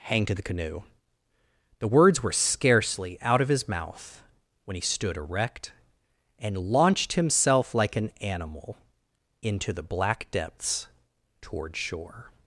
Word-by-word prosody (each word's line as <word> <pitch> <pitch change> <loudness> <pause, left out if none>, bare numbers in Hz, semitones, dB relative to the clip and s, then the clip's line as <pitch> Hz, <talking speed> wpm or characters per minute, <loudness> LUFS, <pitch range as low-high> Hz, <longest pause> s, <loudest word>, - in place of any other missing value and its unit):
"Hang 110 -1 +1
to 100 - -2
the 100 - -8
canoe!" 85 -5 -7 1.0
The 110 - -3
words 155 - +7
were 110 - -2
scarcely 105 -8 +3
out 120 +2 +3
of 140 0 0
his 140 -3 0
mouth - - -9 0.4
when 95 - -9
he 90 - -9
stood - - -1
erect 75 0 -6 0.7
and 105 -2 -6
launched 135 - +3
himself 135 -8 +3
like 110 -2 +1
an 110 -1 -2
animal 85 -7 -8 0.7
into 100 -4 -3
the - - -9
black - - -3
depths - - -3 0.6
toward 80 0 -10
shore. - - -8
110 Hz, 135 wpm, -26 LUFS, 90-130 Hz, 1.0 s, words